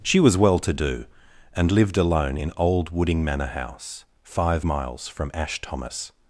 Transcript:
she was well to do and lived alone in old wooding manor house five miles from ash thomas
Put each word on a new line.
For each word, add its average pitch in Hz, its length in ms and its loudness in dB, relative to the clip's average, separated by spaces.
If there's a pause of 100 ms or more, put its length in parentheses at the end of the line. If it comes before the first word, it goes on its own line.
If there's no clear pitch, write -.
she - 160 4
was 120 180 8
well 95 220 6
to - 140 -2
do 69 320 -4 (500)
and 87 160 2
lived 101 260 2
alone 80 400 0
in 73 220 -6
old 87 340 0
wooding 85 340 0
manor 71 220 -2
house - 580 -12 (180)
five 85 420 -2
miles 69 460 -4
from - 260 -8
ash - 280 -6
thomas - 500 -10 (180)